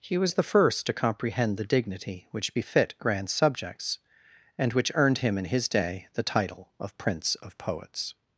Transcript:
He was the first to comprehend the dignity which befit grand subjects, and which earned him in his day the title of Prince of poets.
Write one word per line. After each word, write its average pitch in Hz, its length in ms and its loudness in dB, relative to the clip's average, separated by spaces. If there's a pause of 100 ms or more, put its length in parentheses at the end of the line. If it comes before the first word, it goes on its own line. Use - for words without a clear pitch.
He - 140 -2
was 180 160 2
the 165 100 2
first 170 440 4
to 117 60 -2
comprehend 113 640 0
the 107 60 -4
dignity 101 680 -2
which - 240 -6
befit - 460 0
grand 98 300 -2
subjects, - 720 -2 (580)
and 120 160 0
which 123 220 0
earned 135 240 4
him 107 180 2
in 95 80 -2
his 120 220 -2
day 92 460 -2
the 117 100 -2
title - 560 -2
of - 180 -8
Prince - 380 -2
of - 220 -16
poets. - 580 -8 (220)